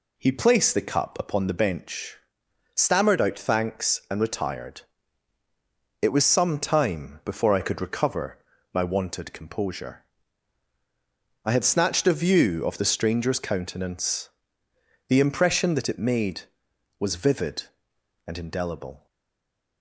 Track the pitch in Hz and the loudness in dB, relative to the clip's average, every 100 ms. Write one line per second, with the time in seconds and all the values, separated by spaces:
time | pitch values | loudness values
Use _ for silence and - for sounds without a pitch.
0 | _ _ 139 127 233 240 - 101 - - | _ _ 0 4 4 4 2 0 -2 -2
1 | - - - 101 95 90 104 87 - - | -2 -8 -2 0 0 2 0 0 -6 -12
2 | - - _ _ _ _ _ - - 185 | -12 -16 _ _ _ _ _ -4 0 2
3 | 214 185 101 - - 110 113 - - - | 4 4 0 0 0 0 0 -4 -4 -4
4 | _ 101 113 - 71 65 62 - _ _ | _ -2 -2 -2 -4 -4 -10 -16 _ _
5 | _ _ _ _ _ _ _ _ _ _ | _ _ _ _ _ _ _ _ _ _
6 | 104 131 - - 180 147 - 156 123 80 | 0 2 2 2 2 -2 0 2 2 -2
7 | 69 73 - - 110 98 - 85 90 - | -8 -10 -10 0 4 4 0 -4 -6 -2
8 | 139 87 67 - _ _ _ 92 90 98 | -2 -2 -6 -12 _ _ _ -2 0 0
9 | 92 - 82 - 80 - 98 90 64 - | -2 -8 -12 -14 -10 -6 -6 -6 -12 -14
10 | _ _ _ _ _ _ _ _ _ _ | _ _ _ _ _ _ _ _ _ _
11 | _ _ _ _ 107 123 - 175 170 170 | _ _ _ _ 0 2 2 2 2 2
12 | 185 151 170 190 113 82 - - 101 - | 0 2 4 6 4 2 -2 0 -2 0
13 | 110 117 120 127 - 98 90 92 92 90 | 0 2 0 -2 -2 -4 -4 -6 -6 -4
14 | - - - _ _ _ _ _ _ _ | -6 -6 -10 _ _ _ _ _ _ _
15 | _ 131 143 - 175 - 180 147 - - | _ 4 4 4 2 2 0 0 -2 -2
16 | 117 120 101 85 - _ _ _ _ _ | 0 0 -2 -4 -16 _ _ _ _ _
17 | 101 90 139 135 80 - - _ _ _ | -4 0 0 2 -2 -6 -14 _ _ _
18 | _ _ - 85 82 90 87 80 69 69 | _ _ -10 -8 -6 -4 -4 -6 -10 -16
19 | _ _ _ _ _ _ _ _ | _ _ _ _ _ _ _ _